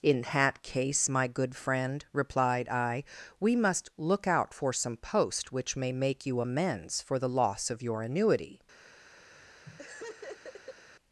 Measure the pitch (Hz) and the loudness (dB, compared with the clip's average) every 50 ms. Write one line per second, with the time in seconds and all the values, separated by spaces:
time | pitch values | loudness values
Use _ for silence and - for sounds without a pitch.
0 | - 151 135 123 120 - - 143 139 135 - - - - - 131 131 135 143 - | 6 4 4 4 0 0 4 4 4 4 2 -2 -16 -6 -2 -2 -2 0 0 0
1 | - - 135 131 131 123 123 - 131 131 131 - - 139 131 131 131 127 135 147 | 0 2 2 2 0 2 0 0 -2 -2 -2 -6 -2 0 0 2 0 0 -2 -6
2 | - _ - 143 135 _ - 135 127 123 123 123 123 - 120 123 120 120 117 127 | -8 _ -2 -2 -2 _ 2 2 4 4 2 0 0 -2 0 0 0 0 -2 -4
3 | - - - - - - - _ 190 220 240 240 220 190 170 - - - _ - | -6 -10 -18 -20 -20 -20 -8 _ 2 2 4 4 4 2 2 0 -6 -8 _ -4
4 | 156 160 196 202 - 196 170 143 110 - - - 147 131 123 - - 123 117 - | 2 2 2 2 4 2 2 2 2 0 -4 -2 -2 -2 0 0 -4 -4 -6 -6
5 | - - - 214 156 95 - - - - 131 131 123 - - 135 131 127 127 127 | -8 0 2 2 2 2 0 -6 -6 -4 -4 -4 -4 -4 -4 -4 -4 -4 -2 0
6 | 135 135 131 _ - 139 127 120 120 123 123 143 180 185 131 92 78 - - - | 0 0 0 _ -4 -2 0 0 0 0 0 0 0 0 -2 -4 -6 -6 -8 -8
7 | - - 139 127 131 127 123 131 123 101 101 - - - 120 113 123 117 110 110 | -4 -2 -2 0 0 0 2 4 2 2 2 -2 -4 -6 -6 -4 -2 -4 -2 -2
8 | 113 117 135 180 214 214 151 - 80 - - _ _ _ - - - - - - | -2 -2 0 2 4 4 4 4 2 -8 -14 _ _ _ -20 -20 -20 -20 -20 -20
9 | - - - - - - - - - - - - - - - - 571 - - - | -20 -20 -20 -20 -20 -20 -20 -20 -20 -20 -20 -20 -20 -20 -20 -18 -18 -16 -14 -12
10 | 440 466 - - - 554 403 - - 605 523 - - 523 523 - - - - - | -12 -12 -12 -12 -12 -14 -14 -12 -14 -16 -16 -14 -16 -16 -16 -16 -20 -20 -20 -20
11 | _ _ | _ _